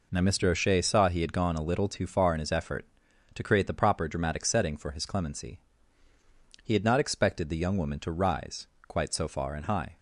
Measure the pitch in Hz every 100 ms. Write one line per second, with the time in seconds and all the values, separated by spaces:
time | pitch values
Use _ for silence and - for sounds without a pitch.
0 | _ 90 92 - 95 85 - 92 - 110
1 | 95 87 82 92 87 80 78 87 101 -
2 | 92 - 90 80 76 82 - - - _
3 | _ _ _ - - 104 - 82 107 98
4 | 82 85 82 78 - 117 87 76 - 73
5 | - 101 80 71 60 - _ _ _ _
6 | _ _ _ _ _ - - 107 107 131
7 | - - 101 - 78 82 87 98 73 71
8 | - 82 95 76 - - - _ _ 85
9 | 76 - 80 - 67 73 78 101 62 -